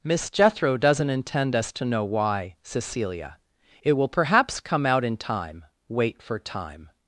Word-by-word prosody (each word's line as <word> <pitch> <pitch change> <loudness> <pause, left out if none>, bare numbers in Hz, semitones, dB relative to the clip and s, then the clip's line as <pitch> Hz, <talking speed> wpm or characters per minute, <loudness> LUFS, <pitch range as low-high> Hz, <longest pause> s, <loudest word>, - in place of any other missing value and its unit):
"Miss 165 +1 -1
Jethro 205 -10 +4
doesn't 145 +1 +3
intend 130 0 -1
us 115 -1 0
to 130 - -5
know 115 -3 0
why, 100 -3 -2
Cecilia. 105 - -6 0.4
It 150 -2 +3
will 135 - +3
perhaps 185 - +3
come 155 -4 -1
out 130 0 +3
in 115 -2 -2
time. 85 -7 -7 0.2
Wait 115 -1 -1
for 110 -2 -6
time." 80 -7 -11
120 Hz, 160 wpm, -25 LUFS, 105-145 Hz, 0.4 s, Jethro